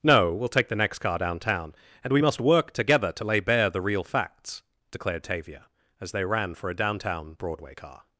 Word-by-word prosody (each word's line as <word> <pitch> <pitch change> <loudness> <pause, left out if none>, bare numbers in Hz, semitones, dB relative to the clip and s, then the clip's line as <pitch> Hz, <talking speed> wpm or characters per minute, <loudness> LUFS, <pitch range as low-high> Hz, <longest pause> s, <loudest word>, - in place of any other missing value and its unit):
"No, 140 - +7
we'll 125 +5 -3
take 125 0 +3
the 115 - -2
next 105 -1 0
car 85 - -1
downtown, 85 -2 -3 0.3
and 125 - -5
we 140 +1 +5
must 145 -3 +3
work 160 +5 +4
together 145 +1 +3
to 115 - -8
lay 110 -1 +2
bare 115 -2 +3
the 95 - -4
real 100 -1 -1
facts!" - - -5 0.3
declared - - -5
Tavia - - -7 0.3
as - - -9
they 95 - -2
ran 100 -3 -1
for 90 +2 -7
a 90 - -6
downtown 90 -7 -3
Broadway - - -9
car. - - -18
105 Hz, 205 wpm, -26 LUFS, 90-125 Hz, 0.3 s, No